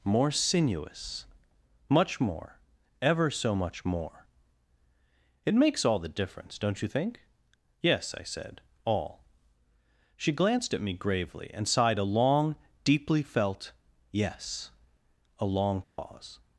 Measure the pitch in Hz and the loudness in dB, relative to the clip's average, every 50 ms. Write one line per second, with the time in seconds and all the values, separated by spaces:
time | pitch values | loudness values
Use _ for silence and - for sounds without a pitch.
0 | _ 101 101 117 135 147 143 - - - - 175 160 127 92 76 76 - - - | _ 2 2 4 2 2 0 0 0 0 2 2 2 2 0 -2 -6 -10 -14 -14
1 | - - - - - - - - _ _ _ _ _ _ _ _ _ _ 139 160 | -14 -12 -12 -12 -14 -16 -20 -20 _ _ _ _ _ _ _ _ _ _ 4 4
2 | 185 - - - 131 101 82 80 - - - _ _ _ _ _ _ _ _ _ | 4 2 -2 -2 -2 -4 -2 -6 -12 -14 -18 _ _ _ _ _ _ _ _ _
3 | 120 143 170 165 165 147 - - - 117 101 98 90 90 - - - 90 90 85 | 2 2 2 2 0 -2 -2 -2 -2 0 0 0 -2 -2 -6 -4 -4 -2 -2 -2
4 | 80 78 - - - _ _ _ _ _ _ _ _ _ _ _ _ _ _ _ | -4 -8 -12 -18 -20 _ _ _ _ _ _ _ _ _ _ _ _ _ _ _
5 | _ _ _ _ _ _ _ _ _ - 208 240 294 311 285 - - 123 110 92 | _ _ _ _ _ _ _ _ _ 2 4 4 4 4 2 2 2 2 2 2
6 | 82 82 78 - 98 90 - - - - - - 107 104 101 - 110 104 - 131 | -2 -4 -2 -2 -4 -4 -4 -16 -16 -16 -8 -2 -2 -2 -2 -2 -4 -2 -2 -2
7 | 175 233 240 - _ _ _ _ _ _ _ _ _ _ _ _ - 175 160 95 | -2 -2 -6 -10 _ _ _ _ _ _ _ _ _ _ _ _ 2 2 2 2
8 | - - - - - - - 78 76 - - - _ _ _ _ _ 117 110 92 | -2 -8 -10 -12 -12 -10 -10 -10 -10 -12 -14 -20 _ _ _ _ _ 0 0 0
9 | 73 - - - _ _ _ _ _ _ _ _ _ _ _ _ _ _ _ _ | -2 -6 -12 -18 _ _ _ _ _ _ _ _ _ _ _ _ _ _ _ _
10 | _ _ _ - - 165 147 147 180 208 240 254 240 - - - 104 98 90 92 | _ _ _ -4 -2 -2 2 2 2 2 2 0 -2 -4 -4 -2 -2 -4 -4 -2
11 | - 104 95 92 87 82 - 80 80 - - 95 107 - - 131 120 117 110 101 | -2 0 0 0 -2 -4 -8 -14 -14 -10 -6 -6 -4 0 2 4 4 4 4 2
12 | 98 98 101 113 123 135 143 147 151 156 151 - _ _ _ _ _ - 147 151 | 0 0 2 2 4 4 4 4 2 0 -2 -6 _ _ _ _ _ 4 4 4
13 | - - 160 151 143 - - 120 104 98 95 - - - - _ _ _ _ _ | 4 2 0 0 0 0 0 0 0 0 -2 -6 -12 -18 -18 _ _ _ _ _
14 | _ _ - 104 104 90 - - - - - - - - - _ - _ _ _ | _ _ -2 0 0 0 -4 -8 -12 -10 -10 -12 -12 -16 -20 _ -20 _ _ _
15 | _ _ _ _ _ _ _ _ 110 98 95 95 98 101 98 95 92 _ _ - | _ _ _ _ _ _ _ _ -2 0 2 2 2 0 0 -2 -6 _ _ -12
16 | - - 98 - - - - - _ _ _ | -12 -12 -16 -20 -18 -20 -20 -20 _ _ _